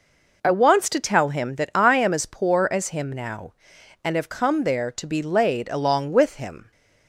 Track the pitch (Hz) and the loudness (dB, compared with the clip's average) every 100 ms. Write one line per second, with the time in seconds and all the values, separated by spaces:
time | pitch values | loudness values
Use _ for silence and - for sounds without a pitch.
0 | _ _ _ _ 185 185 262 392 - 311 | _ _ _ _ 0 4 4 4 2 -6
1 | - 196 143 147 123 135 151 185 220 262 | 2 2 2 -2 -4 -4 -2 2 4 4
2 | 214 160 - - 180 180 185 190 - 160 | 2 -2 -4 -4 0 2 2 -2 -4 -6
3 | 139 131 117 107 104 _ _ - - _ | -6 -8 -8 -10 -14 _ _ -20 -20 _
4 | 165 160 156 - 247 311 196 127 120 - | -4 -2 -4 -2 -2 0 0 -2 -4 -8
5 | 156 156 151 196 220 123 120 143 139 139 | -6 -6 0 0 2 -2 -4 -2 0 0
6 | 143 196 294 - 110 80 - _ _ _ | 2 2 2 -2 -14 -14 -20 _ _ _